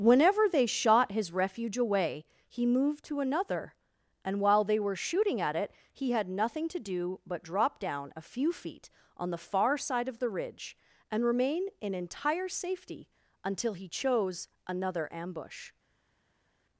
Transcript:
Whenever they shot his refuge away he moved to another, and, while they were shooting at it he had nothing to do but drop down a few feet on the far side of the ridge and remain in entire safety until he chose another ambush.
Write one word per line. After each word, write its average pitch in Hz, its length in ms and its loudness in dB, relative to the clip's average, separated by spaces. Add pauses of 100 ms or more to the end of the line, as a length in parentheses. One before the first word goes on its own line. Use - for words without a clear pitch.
Whenever 330 480 6
they 277 160 4
shot 226 460 4
his 196 200 -4
refuge 196 460 -2
away 190 480 0 (240)
he 240 160 -2
moved 269 400 2
to 285 140 -4
another, 269 560 -2 (500)
and, 202 160 -2
while 208 220 6
they 214 160 2
were 202 160 0
shooting 339 440 0
at 151 160 0
it 185 160 -2 (220)
he 269 160 -4
had 226 180 0
nothing 220 400 0
to 320 120 -4
do 185 440 -4
but 165 200 -6
drop 196 340 0
down 143 380 -6
a 180 60 -10
few 277 300 -4
feet - 380 -12 (260)
on 180 140 -4
the 175 80 -4
far 226 400 0
side 247 300 -4
of 240 100 -8
the 247 100 -2
ridge 160 480 -6 (360)
and 220 120 0
remain 262 440 0 (140)
in 202 120 -4
entire 302 560 -4
safety - 600 -8 (340)
until 202 320 -4
he 180 160 -12
chose 214 580 -2 (180)
another 180 460 -4
ambush. 170 600 -10 (1040)